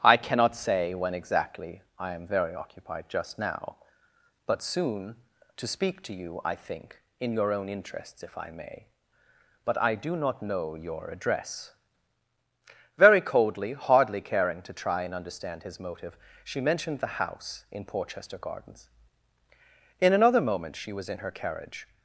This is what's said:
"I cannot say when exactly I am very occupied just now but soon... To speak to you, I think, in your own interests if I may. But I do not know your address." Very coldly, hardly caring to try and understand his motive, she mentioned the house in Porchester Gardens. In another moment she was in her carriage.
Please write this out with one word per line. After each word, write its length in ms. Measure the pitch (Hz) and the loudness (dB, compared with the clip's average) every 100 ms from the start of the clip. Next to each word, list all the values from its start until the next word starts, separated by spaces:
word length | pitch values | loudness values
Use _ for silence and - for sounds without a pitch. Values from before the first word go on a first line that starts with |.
"I 140 | 113 - | 8 6
cannot 380 | - 120 117 | 6 4 4
say 400 | - - 95 87 | 4 0 0 0
when 180 | 92 90 | -2 -4
exactly 720 | 90 - 87 78 - 85 92 _ - | -4 0 0 0 -10 -14 -14 _ -10
I 140 | 92 | -8
am 120 | 87 | -8
very 300 | 85 98 82 | -2 0 0
occupied 520 | 90 - - - 82 80 | -4 -12 -16 -10 -10 -4
just 300 | 92 - - | -6 -6 -6
now 400 | 101 - - - _ _ _ _ _ _ - | -4 -4 -10 -14 _ _ _ _ _ _ -2
but 140 | 110 | -2
soon... 540 | - 175 165 104 98 117 _ _ _ - | -2 -2 -2 -2 -8 -14 _ _ _ -10
To 100 | 117 | -10
speak 360 | - 190 185 | -4 -4 -4
to 100 | - | -12
you, 280 | 95 87 87 | -10 -8 -6
I 100 | - | -6
think, 460 | 87 - 80 - - _ _ | -6 -8 -10 -10 -20 _ _
in 140 | 123 | -4
your 180 | 110 104 | 0 0
own 180 | 101 98 | 0 -2
interests 540 | 101 - - - - | -8 -8 -12 -12 -16
if 140 | 87 - | -14 -12
I 120 | 82 | -12
may. 380 | 82 - - - _ _ _ _ _ _ _ | -12 -14 -14 -20 _ _ _ _ _ _ _
But 120 | - 117 | -4 2
I 160 | 117 107 | 0 0
do 180 | 143 | -4
not 260 | 170 143 120 | -2 -2 -2
know 340 | 104 95 80 | -4 -4 -4
your 360 | 80 85 80 82 | -8 -8 -8 -10
address." 640 | 92 120 107 - - - _ _ _ _ _ _ _ _ _ - - _ - | -4 -2 -2 -4 -14 -16 _ _ _ _ _ _ _ _ _ -20 -20 _ 10
Very 220 | 202 202 | 10 10
coldly, 520 | - 131 110 104 101 | 6 4 4 0 -8
hardly 480 | 139 - 131 127 101 | -6 6 6 6 0
caring 420 | - 101 90 87 | 0 2 2 -2
to 100 | 92 | -10
try 300 | 95 101 90 | -6 -2 -2
and 100 | 90 | -2
understand 520 | 90 87 - 92 82 | -6 -8 -10 -10 -8
his 160 | 95 90 | -10 -10
motive, 360 | 92 85 87 - - - | -10 -8 -12 -14 -20 -20
she 160 | - 143 | -8 -2
mentioned 380 | 131 165 - 135 | 0 0 -2 -4
the 160 | 120 - | -4 -2
house 480 | 90 - - - _ | -4 -4 -14 -14 _
in 140 | 104 | -12
Porchester 520 | 98 98 87 - - 90 | -6 -6 -4 -10 -12 -10
Gardens. 520 | - - - - - _ _ _ _ _ _ _ _ _ _ _ | -10 -10 -14 -20 -20 _ _ _ _ _ _ _ _ _ _ _
In 100 | 185 | 6
another 300 | 196 233 247 | 8 6 6
moment 340 | 127 95 80 | 2 -2 -4
she 160 | - - | -10 -8
was 160 | 98 92 | -6 -6
in 120 | 92 | -6
her 120 | 95 | -8
carriage. 560 | - 87 80 80 - - _ | -6 -6 -6 -10 -16 -18 _